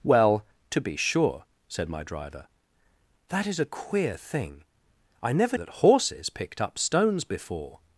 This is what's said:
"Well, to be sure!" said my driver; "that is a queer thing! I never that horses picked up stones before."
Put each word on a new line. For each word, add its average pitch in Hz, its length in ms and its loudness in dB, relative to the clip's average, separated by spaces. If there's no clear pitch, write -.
"Well, 110 440 6
to 143 100 0
be 80 140 -6
sure!" 123 500 0
said 85 200 -6
my 78 140 -8
driver; 73 460 -12
"that 196 160 -2
is 196 140 -4
a 147 160 -4
queer 170 420 -4
thing! 80 460 -8
I 117 100 -2
never 151 280 2
that - 260 -8
horses - 480 4
picked - 320 -10
up 101 180 -4
stones 196 460 0
before." 78 560 -8